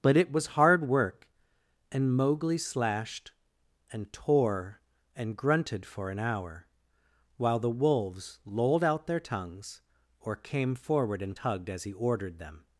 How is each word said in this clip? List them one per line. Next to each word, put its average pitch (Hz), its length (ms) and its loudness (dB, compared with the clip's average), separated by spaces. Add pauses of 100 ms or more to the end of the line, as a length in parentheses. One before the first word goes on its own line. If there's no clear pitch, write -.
But 139 160 6
it 165 140 4
was 151 260 -2
hard 160 300 6
work, 123 400 0 (640)
and 135 240 2
Mowgli 151 420 2
slashed 113 760 -4 (600)
and 107 180 -8
tore 107 680 0 (340)
and 110 220 -6
grunted 143 480 0
for 95 240 -8
an 98 80 -6
hour, 98 500 -6 (720)
while 117 220 2
the 120 100 0
wolves 117 720 0
lolled 123 400 2
out 156 220 0
their 170 140 -2
tongues, 92 640 -8 (380)
or 107 160 -6
came 131 380 -2
forward 127 500 -2
and 98 160 -8
tugged 98 360 -6
as 92 140 -8
he 101 100 -8
ordered 98 460 -4
them. 78 260 -16 (140)